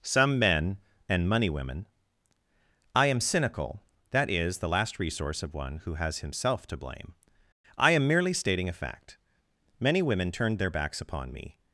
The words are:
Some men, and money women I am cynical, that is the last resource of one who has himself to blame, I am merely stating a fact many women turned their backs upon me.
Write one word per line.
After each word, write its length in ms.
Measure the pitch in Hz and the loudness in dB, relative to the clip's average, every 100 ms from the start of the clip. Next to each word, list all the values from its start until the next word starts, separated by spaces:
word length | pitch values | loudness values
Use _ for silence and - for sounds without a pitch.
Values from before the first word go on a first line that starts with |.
Some 380 | - 131 139 131 | 0 4 4 4
men, 380 | 107 78 82 98 _ _ - | 4 4 2 -2 _ _ -2
and 220 | 92 87 | 0 2
money 200 | 113 104 | 2 2
women 380 | 73 65 71 101 _ _ _ _ _ _ _ _ _ _ | -2 -6 -8 -12 _ _ _ _ _ _ _ _ _ _
I 140 | - 143 | 2 4
am 140 | 127 | 4
cynical, 600 | - 175 127 - 65 - _ _ _ | 2 2 0 -2 -6 -8 _ _ _
that 200 | 131 143 | -2 0
is 280 | 87 85 90 | 0 0 -2
the 100 | 87 | 0
last 320 | 87 113 - | 0 0 -4
resource 440 | 85 - 73 76 | -4 -2 -4 -4
of 100 | 78 | -8
one 240 | 73 67 78 | -8 -8 -8
who 80 | - | -8
has 260 | 78 82 - | -4 -4 -4
himself 480 | 76 - 123 123 - | -8 -4 -2 -2 -6
to 100 | 73 | -10
blame, 360 | 65 - - - _ _ _ _ _ - | -10 -12 -16 -20 _ _ _ _ _ 2
I 140 | 147 | 4
am 160 | 165 139 | 4 4
merely 260 | 165 180 | 2 2
stating 340 | 180 - 92 90 | -2 0 0 -2
a 60 | |
fact 440 | 85 64 - - - _ _ _ _ _ _ | -6 -10 -10 -20 -20 _ _ _ _ _ _
many 220 | 127 180 | 2 2
women 300 | 160 95 90 | 2 2 0
turned 280 | - 113 104 | 0 -2 0
their 120 | 95 | 0
backs 300 | 80 73 - | -2 -4 -6
upon 320 | - 76 64 | -8 -8 -8
me. 280 | 64 - - _ | -12 -14 -18 _